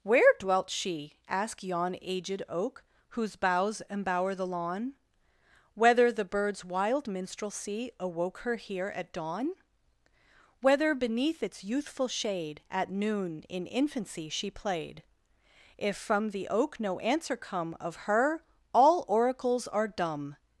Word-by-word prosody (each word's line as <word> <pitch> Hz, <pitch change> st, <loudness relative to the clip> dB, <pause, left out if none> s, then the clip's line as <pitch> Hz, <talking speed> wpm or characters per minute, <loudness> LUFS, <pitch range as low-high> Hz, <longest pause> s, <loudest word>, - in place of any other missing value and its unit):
"'Where 235 Hz, +6 st, +9 dB
dwelt 190 Hz, -1 st, +1 dB
she? 150 Hz, -6 st, -4 dB
asked 195 Hz, +4 st, -2 dB
yon 180 Hz, -1 st, -2 dB
aged 185 Hz, +1 st, -4 dB
oak 185 Hz, +10 st, -4 dB, 0.3 s
Whose 220 Hz, -5 st, -4 dB
boughs 190 Hz, +1 st, +2 dB
embower 190 Hz, -2 st, 0 dB
the 190 Hz, -1 st, -3 dB
lawn, 180 Hz, +9 st, -4 dB, 0.8 s
Whether 240 Hz, +2 st, +8 dB
the 220 Hz, -3 st, -2 dB
bird's 205 Hz, -1 st, -2 dB
wild 205 Hz, +10 st, 0 dB
minstrelsy 205 Hz, +4 st, -6 dB
Awoke 180 Hz, 0 st, -3 dB
her 240 Hz, -1 st, -1 dB
here 200 Hz, -4 st, -5 dB
at 180 Hz, 0 st, -7 dB
dawn? 180 Hz, -, -3 dB, 1.1 s
Whether 295 Hz, +3 st, +5 dB
beneath 255 Hz, +4 st, 0 dB
its 195 Hz, -3 st, -5 dB
youthful 260 Hz, +4 st, -2 dB
shade 175 Hz, -10 st, -3 dB
At 185 Hz, -2 st, -1 dB
noon, 195 Hz, -5 st, -2 dB
in 180 Hz, -1 st, -7 dB
infancy, 245 Hz, -, -2 dB
she 200 Hz, +7 st, -2 dB
played? 190 Hz, -5 st, -5 dB, 0.7 s
If 200 Hz, -2 st, -1 dB
from 215 Hz, 0 st, +1 dB
the 200 Hz, -2 st, -6 dB
oak 245 Hz, +8 st, +1 dB
no 195 Hz, -5 st, -2 dB
answer 270 Hz, -, 0 dB
come 170 Hz, -7 st, -5 dB
Of 170 Hz, +3 st, -8 dB
her, 265 Hz, +10 st, +4 dB, 0.3 s
all 320 Hz, +4 st, +8 dB
oracles 245 Hz, +3 st, +2 dB
are 215 Hz, +2 st, +1 dB
dumb! 155 Hz, -7 st, -4 dB
200 Hz, 135 wpm, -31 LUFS, 180-235 Hz, 1.1 s, Where